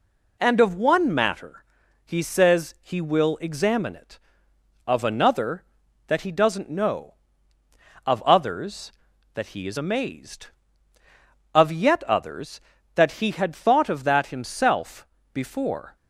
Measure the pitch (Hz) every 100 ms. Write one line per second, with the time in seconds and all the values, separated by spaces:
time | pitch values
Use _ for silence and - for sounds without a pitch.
0 | _ _ _ _ 233 233 220 175 247 359
1 | 311 143 110 85 87 - _ _ _ _
2 | _ 170 160 - 180 175 156 - - 180
3 | 156 156 156 156 165 151 202 233 143 90
4 | _ - _ _ _ _ _ _ - 123
5 | 113 110 202 233 113 180 _ _ _ _
6 | _ 160 196 165 220 190 - 160 208 92
7 | 71 _ _ _ _ _ _ _ _ -
8 | - 120 135 180 127 90 180 - - _
9 | _ _ _ - 104 101 92 117 156 240
10 | 180 78 69 - - _ _ _ _ _
11 | _ _ _ _ _ 151 156 165 240 349
12 | - 104 80 76 156 - _ _ _ -
13 | 160 - 214 175 190 - - 269 294 151
14 | 135 143 139 131 120 - 262 113 82 -
15 | - _ _ 135 127 - 233 78 - _